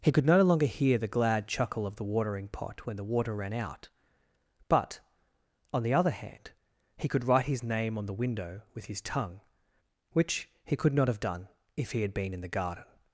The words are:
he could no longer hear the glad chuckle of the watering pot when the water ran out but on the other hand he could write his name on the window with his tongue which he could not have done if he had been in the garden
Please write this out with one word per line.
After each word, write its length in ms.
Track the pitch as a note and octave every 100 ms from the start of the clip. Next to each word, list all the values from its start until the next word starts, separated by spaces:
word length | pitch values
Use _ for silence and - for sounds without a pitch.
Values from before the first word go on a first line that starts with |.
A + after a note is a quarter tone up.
he 100 | -
could 140 | C#3+
no 160 | C#3 F3+
longer 240 | F#3 E3
hear 320 | C#3+ - C3+ A#2+
the 100 | G#2+
glad 400 | A#2+ A2+ A2 G2+
chuckle 380 | - A#2 -
of 120 | G2+ G#2
the 60 |
watering 440 | G2+ A2 G#2+ G2 G2+
pot 400 | - - - -
when 100 | G2+
the 80 |
water 320 | G2+ A#2+ A#2 G#2
ran 160 | G2
out 380 | A2+ G2 - - _ _ _ _ _ _ _ _
but 320 | D3+ - - _ _ _ _ _ _ _
on 100 | B2+
the 100 | A#2
other 160 | C#3 F3+
hand 420 | G#2+ G2+ - - _ _ _ _ -
he 100 | C#3+
could 180 | C#3 A#2+
write 200 | B2+ C3
his 160 | B2+
name 360 | A#2 A2 A2+ A2
on 80 | G2+
the 80 |
window 480 | G2 B2 G#2+ F2 F#2+ -
with 120 | - -
his 160 | G2
tongue 400 | - C#3+ G2 F2+ _ _ _ _ _ _ _
which 380 | E3 - - - _
he 120 | - C#3+
could 180 | D3+
not 140 | C#3 B2+
have 120 | G#2+
done 280 | G#2 F2+ F#2+ _ _ -
if 160 | B2+
he 100 | A#2
had 120 | G2+
been 200 | G2 G2
in 60 | F#2
the 80 | F2
garden 360 | G2 F2+ E2+ - _ _